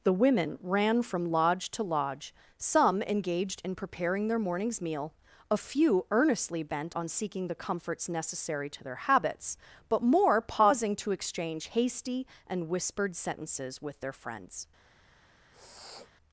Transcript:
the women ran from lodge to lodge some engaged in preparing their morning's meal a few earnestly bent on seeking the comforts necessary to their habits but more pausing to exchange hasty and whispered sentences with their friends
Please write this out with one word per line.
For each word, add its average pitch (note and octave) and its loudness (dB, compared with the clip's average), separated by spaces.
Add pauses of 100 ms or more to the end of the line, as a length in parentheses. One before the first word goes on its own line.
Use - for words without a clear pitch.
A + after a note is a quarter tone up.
the F#3 2
women F#3 2
ran G#3 2
from F3 -2
lodge E3 2
to - -6
lodge C#3+ -4 (240)
some G#3 4
engaged F#3 -2
in F#3 -4
preparing F#3 -2
their A3+ 0
morning's G3+ -2
meal D#3 -4 (380)
a G#3+ 4
few C4+ 2
earnestly G#3+ 2
bent D#3 -4
on E3 -2
seeking F#3 -4
the E3+ -4
comforts - -4
necessary D#3+ -4
to - -12
their C3 -8
habits - 2 (320)
but A3 2
more B3 6
pausing G#3+ 4
to G#3 -4
exchange E3 -6
hasty B3+ -2 (220)
and F3+ -2
whispered F3+ -2
sentences C#3 -8
with C#3+ -10
their C3+ -6
friends - -12 (1700)